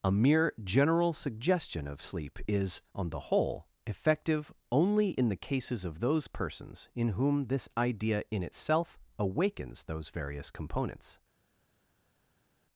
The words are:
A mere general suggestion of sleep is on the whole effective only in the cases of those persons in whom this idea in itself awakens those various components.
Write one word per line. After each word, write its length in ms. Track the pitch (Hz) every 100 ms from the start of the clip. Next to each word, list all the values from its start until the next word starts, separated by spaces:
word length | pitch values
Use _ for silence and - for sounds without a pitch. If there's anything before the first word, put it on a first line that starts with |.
A 80 | 98
mere 420 | 98 131 156 160 -
general 500 | 98 110 147 165 170
suggestion 760 | 156 139 110 135 180 - 80 71
of 140 | 71
sleep 380 | - 87 73 - -
is 340 | 101 95 - _
on 160 | - 123
the 180 | 139 -
whole 380 | 196 85 - - _
effective 640 | - 101 - 156 - 156 147 - _
only 400 | 127 190 208 208
in 180 | - 120
the 60 |
cases 500 | 95 - 135 - 117
of 140 | 90 78
those 280 | 120 160 -
persons 640 | - 80 - - - -
in 140 | 120 117
whom 380 | 98 139 143 120
this 220 | 131 - -
idea 460 | 120 107 110 104 -
in 100 | 104
itself 560 | 90 - - 160 170 - - -
awakens 640 | 101 101 202 - 65 58
those 260 | - 80 78
various 400 | - 71 71 -
components. 680 | - 76 131 127 - - - _ _ _ _ _ _ _ _ _ _ _ _ _ _ _